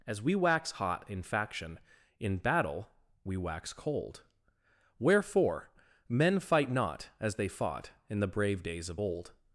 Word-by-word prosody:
As 105 -3 -5
we 165 - +3
wax 165 -4 +4
hot 90 - -3
in 95 -3 -7
faction, 85 -4 -3 0.4
In 95 -2 -1
battle 90 - +1 0.4
we 95 0 -4
wax 85 -3 -5
cold: - - -5 0.8
Wherefore 195 - +4 0.4
men 160 +11 +5
fight 160 -7 +3
not 125 -1 -1
as 110 -3 -1
they 100 -1 -1
fought - - -4 0.2
In 105 - -3
the 100 - +2
brave 100 -1 0
days 85 +1 -6
of 90 +3 -7
old. 85 -4 -4
105 Hz, 150 wpm, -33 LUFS, -, 0.8 s, men